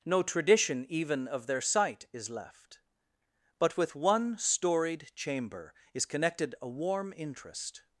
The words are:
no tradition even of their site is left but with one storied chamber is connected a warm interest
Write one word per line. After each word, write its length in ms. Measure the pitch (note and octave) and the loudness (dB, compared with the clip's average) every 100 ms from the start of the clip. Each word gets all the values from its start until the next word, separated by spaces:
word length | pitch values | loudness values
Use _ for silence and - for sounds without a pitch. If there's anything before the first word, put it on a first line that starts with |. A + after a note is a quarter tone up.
no 180 | - F#3 | 4 2
tradition 600 | F3+ E3+ D#3 A3 - C3 C3 | 4 0 6 6 6 -2 -2
even 380 | D#3+ D#3 C#3+ B2+ | -4 0 -2 -2
of 200 | C3+ A#2 | -6 -2
their 140 | C3 | -2
site 440 | - G#3+ G3 G#2+ - | 2 2 2 -2 -14
is 180 | B2 G#2+ | -12 -8
left 500 | A2+ - - _ - _ _ _ _ _ _ _ _ | -10 -12 -18 _ -20 _ _ _ _ _ _ _ _
but 180 | E3 - | 2 2
with 180 | E3 | -2
one 420 | C#3+ E3+ A3 A#3 A3+ | 2 4 4 2 -2
storied 720 | - - F3+ E3 E3 E3 - | 0 2 2 2 0 -4 -12
chamber 580 | - D3+ C3+ A2+ F#2 D#2 - _ | -10 -4 -4 -4 -8 -14 -20 _
is 120 | C3 - | -6 -4
connected 480 | D3 E3 E3 D3 - | 0 0 0 -4 -4
a 60 | B2+ | -10
warm 460 | B2+ F3 G3 G3 | -4 -2 -2 -4
interest 680 | F#3+ D#3 C3 - - - - _ _ | -8 -10 -10 -12 -12 -12 -14 _ _